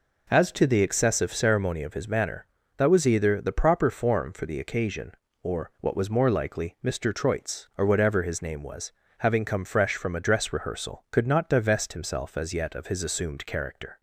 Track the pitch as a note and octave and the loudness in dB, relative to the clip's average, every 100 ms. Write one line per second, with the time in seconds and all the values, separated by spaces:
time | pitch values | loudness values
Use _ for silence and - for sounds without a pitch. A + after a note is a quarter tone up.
0 | _ _ _ C3 F3+ - D3 A2 G2 - | _ _ _ 2 2 2 4 4 4 2
1 | A2+ - F2+ - A2+ G#2+ F#2+ E2 D2 C#2 | 2 2 -2 2 2 2 0 -4 -6 -8
2 | G#2 A2 F#2 - - _ _ _ C#3 F#3 | -2 -2 -2 -4 -16 _ _ _ 4 6
3 | C#3 A2 G#2 G2+ - - D#3 E3+ C3+ - | 6 4 4 2 0 2 4 4 0 0
4 | A#2+ G#2 C2+ - D#2+ D2 C#2 A#2 A2 D#2+ | 0 0 -2 -8 -6 -6 -4 -2 -2 -4
5 | A1+ _ _ _ F#2+ F2 D2+ _ E2 - | -12 _ _ _ -4 -4 -6 _ -4 -2
6 | G2 A2+ C3 F#2 C#2+ - E2+ _ B2+ - | 0 2 2 2 -2 -6 -8 _ -6 -2
7 | A#2 - C3+ - - - - - G2+ G#2 | -4 0 0 0 -6 -12 -12 0 2 4
8 | G#2+ G2+ F2 D#2+ E2 D2+ C#2+ A#1+ - _ | 4 2 -2 -4 -6 -8 -10 -12 -14 _
9 | _ _ A#2 A2+ G#2 G2+ F#2 A2+ G2 - | _ _ 0 0 0 -4 0 0 0 0
10 | F#2 E2+ - G#2+ - - - A1 - - | -4 -2 0 0 0 -6 -6 -8 -10 -12
11 | _ - A#2+ D3+ - C3 G#2+ G#2+ - - | _ 0 2 0 2 0 2 0 -2 -8
12 | D#2 C#2 C2 - E2 E2+ D#2+ C2 - F#2 | -6 -6 -6 -6 -4 -4 -4 -6 -6 -4
13 | E2 - E2+ C#2+ - E2 C2+ - - - | -4 -4 -4 -6 -6 -6 -6 -10 -16 -14